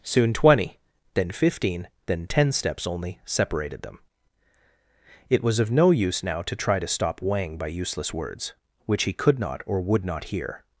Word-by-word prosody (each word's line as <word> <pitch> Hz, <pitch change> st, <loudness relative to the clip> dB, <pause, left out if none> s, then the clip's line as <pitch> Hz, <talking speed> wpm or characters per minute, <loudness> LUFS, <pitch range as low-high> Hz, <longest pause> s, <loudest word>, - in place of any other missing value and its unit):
Soon 115 Hz, -3 st, +3 dB
twenty, 150 Hz, +5 st, +6 dB, 0.3 s
then 95 Hz, -2 st, 0 dB
fifteen, 95 Hz, -, 0 dB, 0.2 s
then 85 Hz, -2 st, -2 dB
ten 145 Hz, -, +3 dB
steps 135 Hz, -, -1 dB
only, 90 Hz, +1 st, -6 dB
separated 75 Hz, -1 st, -2 dB
them. -, -, -13 dB, 1.3 s
It -, -, +3 dB
was 115 Hz, -1 st, +2 dB
of 115 Hz, -1 st, +1 dB
no 165 Hz, +8 st, +7 dB
use 95 Hz, -, +1 dB
now -, -, -3 dB
to -, -, -5 dB
try -, -, +1 dB
to -, -, -6 dB
stop 80 Hz, -, -1 dB
Wang 95 Hz, -5 st, -2 dB
by 80 Hz, -, -6 dB
useless 90 Hz, +3 st, -4 dB
words, -, -, -6 dB, 0.3 s
which 105 Hz, -1 st, +1 dB
he 95 Hz, -, -2 dB
could 145 Hz, +3 st, +3 dB
not 100 Hz, -, -5 dB
or 100 Hz, -2 st, -1 dB
would 95 Hz, +2 st, 0 dB
not 90 Hz, -, -5 dB
hear. -, -, -7 dB
100 Hz, 180 wpm, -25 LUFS, 90-120 Hz, 1.3 s, no